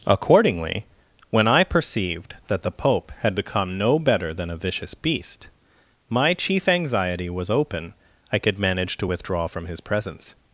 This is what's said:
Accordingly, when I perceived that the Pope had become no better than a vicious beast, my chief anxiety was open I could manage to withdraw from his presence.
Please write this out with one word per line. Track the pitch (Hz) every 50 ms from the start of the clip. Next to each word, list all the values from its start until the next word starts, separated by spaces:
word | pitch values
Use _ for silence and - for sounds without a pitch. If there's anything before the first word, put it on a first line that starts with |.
| -
Accordingly, | - 98 - - - 156 202 233 170 95 85 82 80 - - - _ _ _ _ _ _ _ - _
when | - 110 110
I | 113 127 160 185
perceived | - - 170 147 - - 113 95 87 82 82 90 - - - _
that | - 104 90 -
the | 92
Pope | - - - 139 120 90 - - - -
had | - 110 95
become | 95 - - - 107 95 90 92
no | 95 101 117 143 160
better | 156 139 113 87 90 80 80
than | 90 87 85
a | 85
vicious | 80 - 92 - - - - -
beast, | - - 160 160 - - - - - - - _ _ _ _ _ _ _ _ _ _ _ _
my | 113 120 139 165 180
chief | - - - 190 190 -
anxiety | - 180 180 170 139 120 101 92 90 90 87 90 87
was | 90 90 87 92
open | 107 139 151 - - 82 82 85 - _ _ _ _ _ _ _ -
I | 101
could | - 107 98
manage | 101 98 95 92 92 92 90 -
to | - 104
withdraw | 90 90 85 - - 92 85 85
from | 82 - 87 85
his | 85 85 -
presence. | _ - 104 104 104 90 80 76 - - - _ _ _